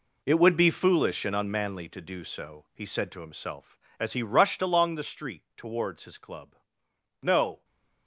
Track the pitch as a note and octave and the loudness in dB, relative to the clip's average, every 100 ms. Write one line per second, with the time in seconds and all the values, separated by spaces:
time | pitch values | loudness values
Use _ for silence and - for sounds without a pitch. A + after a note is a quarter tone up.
0 | _ _ - D#3+ F3+ E3 F3 - F#3 F3 | _ _ 0 6 6 8 2 4 4 4
1 | A2 - G#2 G2+ G2+ G#2+ G#2 F#2+ E2 G2 | 2 0 -2 -2 0 -2 -2 -4 -8 -12
2 | E2+ F#2 E2 - D#2 D2+ _ - G#2 - | -10 -10 -10 -10 -10 -14 _ -14 -6 -4
3 | F#2+ F2+ D#2+ D2+ F2+ C#2+ _ _ _ _ | -6 -8 -12 -10 -10 -10 _ _ _ _
4 | A2+ B2+ A2 B2 G3 - F#3 F3 E3+ D#3+ | -4 -4 2 4 4 2 0 2 2 -2
5 | C#3+ - D3 E2+ _ - A2+ A#2 G#2 E2 | -8 -10 -10 -12 _ -14 -8 -4 -4 -6
6 | - - - E2 C#2+ _ _ _ _ _ | -16 -18 -14 -14 -14 _ _ _ _ _
7 | _ _ D3 F3 A#2 - _ _ _ _ | _ _ 0 2 2 -4 _ _ _ _